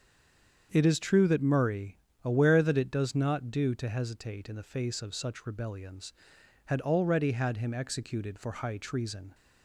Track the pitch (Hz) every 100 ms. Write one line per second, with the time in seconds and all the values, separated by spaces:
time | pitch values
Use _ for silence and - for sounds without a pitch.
0 | _ _ _ _ _ _ _ 160 156 151
1 | - 190 185 156 139 143 120 101 98 -
2 | _ _ 127 123 147 160 156 139 127 139
3 | 135 139 139 147 120 143 139 120 117 117
4 | 120 113 117 101 98 107 101 135 120 -
5 | 107 - 127 - - 104 113 98 95 95
6 | - _ - - - _ - 139 143 165
7 | 175 165 147 120 127 110 120 120 131 -
8 | - 113 104 98 120 - 123 104 - 131
9 | 113 101 95 - _ _